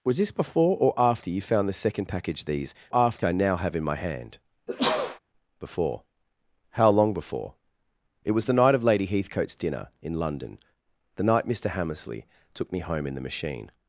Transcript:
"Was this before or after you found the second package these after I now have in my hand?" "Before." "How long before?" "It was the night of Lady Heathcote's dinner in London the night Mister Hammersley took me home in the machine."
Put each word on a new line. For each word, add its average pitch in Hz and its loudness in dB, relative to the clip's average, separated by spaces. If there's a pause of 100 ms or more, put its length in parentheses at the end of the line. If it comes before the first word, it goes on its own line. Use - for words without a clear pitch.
"Was 127 2
this 202 2
before 165 2
or 131 4
after 120 2
you 92 -2
found 101 2
the 98 -4
second 104 -2
package - -4
these 71 -4 (200)
after 120 2
I 85 2
now 95 2
have 85 -2
in 80 -2
my 76 -2
hand?" 71 -8 (1200)
"Before." 78 -4 (680)
"How 113 6
long 107 6
before?" 65 -8 (680)
"It 104 -2
was 110 0
the 127 0
night 127 6
of 120 0
Lady 104 4
Heathcote's 98 -2
dinner 71 -4 (120)
in 80 -6
London 71 -4 (580)
the 95 -2
night 113 4
Mister 110 -4
Hammersley 80 -6 (280)
took - -6
me 90 -2
home 80 -4
in 69 -6
the 65 -8
machine." 65 -6 (160)